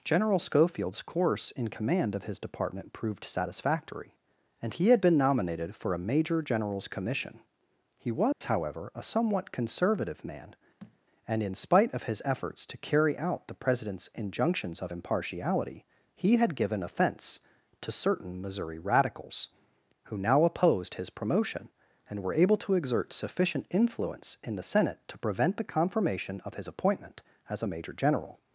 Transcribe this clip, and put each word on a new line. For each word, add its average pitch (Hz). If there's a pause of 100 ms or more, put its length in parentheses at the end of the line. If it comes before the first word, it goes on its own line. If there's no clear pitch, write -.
General 202
Schofield's 139
course 165
in 117
command 113
of 98
his 101
department -
proved 107
satisfactory, 92 (440)
and 117
he 180
had 240
been 180
nominated 98
for 95
a 87
Major 156
General's 107
commission. - (600)
He 123
was, 202
however, 87
a -
somewhat 214
conservative 165
man, 80 (720)
and 110
in 95
spite -
of 127
his 110
efforts -
to -
carry 151
out 165
the -
President's 107
injunctions 113
of 87
impartiality, 92 (300)
he 220
had 220
given 101
offense - (420)
to -
certain 95
Missouri 92
radicals, 107 (560)
who 107
now 123
opposed 135
his 92
promotion, 120 (400)
and 104
were 90
able 185
to 208
exert 127
sufficient -
influence 190
in 110
the 92
Senate 165 (100)
to -
prevent 117
the 214
confirmation 127
of 98
his 92
appointment - (300)
as 104
a 113
Major 82
General. 131 (140)